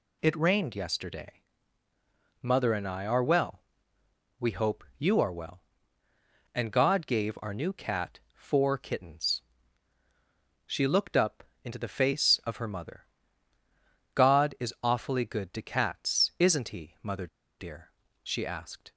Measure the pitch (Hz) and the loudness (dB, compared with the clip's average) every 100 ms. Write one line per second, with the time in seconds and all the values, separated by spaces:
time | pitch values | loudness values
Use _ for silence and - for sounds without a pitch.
0 | _ _ 160 147 165 208 147 98 90 - | _ _ 0 4 2 2 0 -4 -4 -4
1 | 90 80 76 _ _ _ _ _ _ _ | -6 -8 -12 _ _ _ _ _ _ _
2 | _ _ _ _ 123 127 123 107 98 92 | _ _ _ _ 0 2 2 0 -2 -4
3 | 101 127 127 170 117 - _ _ _ _ | -2 0 2 2 0 -8 _ _ _ _
4 | _ _ _ _ 120 - 110 104 - - | _ _ _ _ -4 0 0 0 -12 -2
5 | 156 214 104 85 80 - _ _ _ _ | 2 2 2 -2 -10 -14 _ _ _ _
6 | _ _ _ _ _ - 113 123 147 196 | _ _ _ _ _ -4 0 4 4 2
7 | - 113 104 - 107 101 101 - - 95 | 2 0 0 -4 -6 -4 -4 -4 -4 -2
8 | 87 - _ _ - 139 139 135 - 127 | -4 -10 _ _ 0 2 4 0 -4 -8
9 | 87 80 - - _ _ _ _ _ _ | -6 -6 -2 -2 _ _ _ _ _ _
10 | _ _ _ _ _ _ _ - 135 180 | _ _ _ _ _ _ _ -2 2 2
11 | - 131 107 _ - _ 120 117 120 - | 2 0 0 _ -20 _ -10 -8 -8 0
12 | 135 147 - - - - 113 95 80 - | 0 2 2 2 0 -4 -6 -6 -8 -14
13 | _ _ _ _ _ _ _ _ _ _ | _ _ _ _ _ _ _ _ _ _
14 | _ - 131 139 147 - 123 - 120 120 | _ 4 6 6 2 -2 -8 -2 0 0
15 | - 131 117 107 95 - - 131 107 - | 0 -2 -2 -4 -4 -8 -4 -2 -2 -4
16 | - - - _ 175 156 113 90 78 _ | -6 0 -2 _ 2 2 -2 -10 -12 _
17 | 104 95 90 _ _ _ 87 82 - _ | -6 -6 -6 _ _ _ -12 -12 -16 _
18 | _ _ - - 90 85 82 - - | _ _ -8 -4 -4 -6 -10 -18 -20